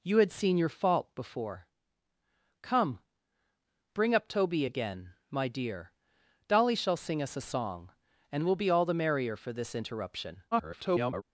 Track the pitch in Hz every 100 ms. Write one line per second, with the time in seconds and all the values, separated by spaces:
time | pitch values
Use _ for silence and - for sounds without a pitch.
0 | 175 214 202 - 196 180 165 - 190 170
1 | - - 120 123 110 92 - _ _ _
2 | _ _ _ _ _ _ - 247 180 110
3 | _ _ _ _ _ _ _ _ _ -
4 | 226 226 _ 208 185 165 131 127 110 92
5 | 90 - _ 139 131 135 120 92 90 _
6 | _ _ _ _ _ 208 240 233 - 175
7 | - 156 139 143 - 131 110 87 87 _
8 | _ _ _ 147 170 185 202 170 175 170
9 | 160 143 123 107 - 120 117 120 107 113
10 | 92 - 87 82 _ 226 - - - 175
11 | 120 - -